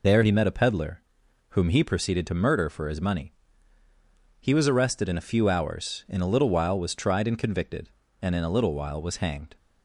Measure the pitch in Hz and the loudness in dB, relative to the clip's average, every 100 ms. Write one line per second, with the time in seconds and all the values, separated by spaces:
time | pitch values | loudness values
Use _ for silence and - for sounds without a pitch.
0 | 98 107 110 104 101 - 123 98 76 87 | 6 6 6 4 2 2 0 0 -6 -10
1 | _ _ _ _ _ - 87 117 165 90 | _ _ _ _ _ 0 2 2 2 -2
2 | - 90 80 87 117 147 78 - 76 78 | -2 -2 -2 0 0 0 -2 -4 -6 -4
3 | 92 90 69 _ _ _ _ _ _ _ | -2 -4 -8 _ _ _ _ _ _ _
4 | _ _ _ _ - 151 143 123 127 - | _ _ _ _ 0 2 2 2 0 -2
5 | 92 85 - 113 104 90 76 78 - - | -2 -2 -2 2 2 2 -2 -6 -10 -12
6 | - 95 90 120 139 85 85 98 85 - | -6 -4 0 2 2 2 0 -2 -4 -4
7 | 104 95 107 113 117 90 85 78 - _ | 0 0 0 -2 -2 -2 -4 -8 -12 _
8 | _ _ 92 85 82 107 104 71 73 76 | _ _ -2 0 0 0 0 -2 -6 -6
9 | 85 - 85 73 73 - _ _ | -6 -4 -4 -6 -12 -20 _ _